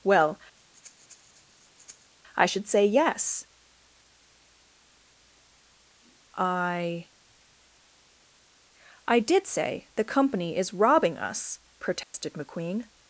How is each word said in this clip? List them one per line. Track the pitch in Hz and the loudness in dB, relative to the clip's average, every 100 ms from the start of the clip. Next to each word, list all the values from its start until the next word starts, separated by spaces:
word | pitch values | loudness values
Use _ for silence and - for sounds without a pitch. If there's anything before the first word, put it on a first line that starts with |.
Well, | 190 190 156 196 - _ _ - - - - - - - _ _ - _ - - - _ - - | 6 6 6 0 -18 _ _ -20 -20 -20 -20 -20 -20 -20 _ _ -20 _ -20 -20 -20 _ -8 0
I | 208 | 0
should | 190 208 | 0 0
say | 214 202 | 2 4
yes!"" | 233 311 - - - - _ _ _ _ _ _ _ _ _ _ _ _ _ _ _ _ _ _ _ _ _ _ _ _ _ _ _ _ | 4 2 -2 -4 -6 -10 _ _ _ _ _ _ _ _ _ _ _ _ _ _ _ _ _ _ _ _ _ _ _ _ _ _ _ _
I | - 185 180 180 175 175 170 - _ _ _ _ _ _ _ _ _ _ _ _ _ _ _ _ _ - - - | -4 -2 0 -2 -2 -4 -6 -12 _ _ _ _ _ _ _ _ _ _ _ _ _ _ _ _ _ -20 -12 0
I | 233 | 0
did | 220 370 - | 4 0 2
say | - - - - - | -4 -4 -6 -8 -6
the | |
company | 220 277 277 208 170 - | -2 2 2 0 -2 -2
is | 185 | -4
robbing | 180 220 320 180 160 | 2 4 4 2 -2
us," | 95 - - - _ _ | -8 -6 -8 -10 _ _
protested | - 175 - - 151 | -6 -6 -8 -10 -10
McQueen. | 160 143 - 170 208 240 _ | -10 -10 -8 -6 -6 -8 _